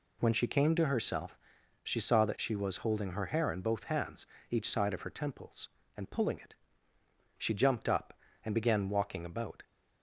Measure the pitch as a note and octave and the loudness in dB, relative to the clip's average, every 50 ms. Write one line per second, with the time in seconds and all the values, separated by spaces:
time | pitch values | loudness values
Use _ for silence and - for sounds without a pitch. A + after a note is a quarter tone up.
0 | _ _ _ - - A#2 A2+ - B2 A2 - C#3 C#3+ D#3 E3 D#3+ E3 C#3 C#3 A#2+ | _ _ _ 2 2 2 4 4 0 2 2 2 4 4 4 2 2 2 0 0
1 | - - - D#2+ E2+ - - _ _ - - _ _ _ _ _ _ - - A2+ | 0 0 -2 -2 -4 -6 -12 _ _ -20 -20 _ _ _ _ _ _ -4 -2 -2
2 | - - A#2+ A2 A2 G#2 G#2 - - - A2 G2+ G2+ G2 F#2 - - A2+ A2 G#2 | 2 4 6 6 6 4 2 -4 -2 -2 -2 0 0 -2 -2 -2 0 0 0 0
3 | G#2 F#2 F2+ G2+ G2 F2 - D#3+ D#3+ A2+ E2 F#2 F2+ A2 A2+ - - - D#3 D3 | -2 -4 -2 -4 -2 -2 0 0 0 0 -2 -2 -2 -2 -2 -2 -4 -4 -2 -2
4 | G2+ - D#2+ - - _ - - - _ A#2+ A2+ - - - A#2 G2+ G2+ G2 F2+ | -2 -4 -8 -14 -16 _ -18 -20 -8 _ -2 0 0 0 2 2 2 2 0 -2
5 | - - - - D3 C#3+ - - G2 - - - - - _ _ _ _ _ - | -6 -8 -6 -4 -4 -4 -4 -8 -14 -14 -12 -14 -16 -16 _ _ _ _ _ -10
6 | G2 - - A3 G#3+ E3 F#2 D2 - - - _ _ _ _ _ _ _ _ _ | -10 -6 -2 0 0 0 0 -4 -8 -20 -20 _ _ _ _ _ _ _ _ _
7 | _ _ _ _ _ _ _ _ - - A2 F#2+ B2 C3+ C3 A2 - - G2+ - | _ _ _ _ _ _ _ _ -2 -2 2 4 4 2 2 2 0 0 0 0
8 | - - - _ - - _ _ - A2 G#2 A2 G#2+ A#2 A2 G#2 G2 F#2+ G2+ G2+ | -2 -6 -20 _ -20 -20 _ _ -6 -2 -2 2 4 4 4 4 2 2 0 0
9 | G2+ - - E2+ E2+ F2 E2 A#2 A#2 F#2 - - - _ _ _ _ _ _ _ | 0 0 -4 -8 -8 -6 -6 -6 -6 -6 -10 -14 -20 _ _ _ _ _ _ _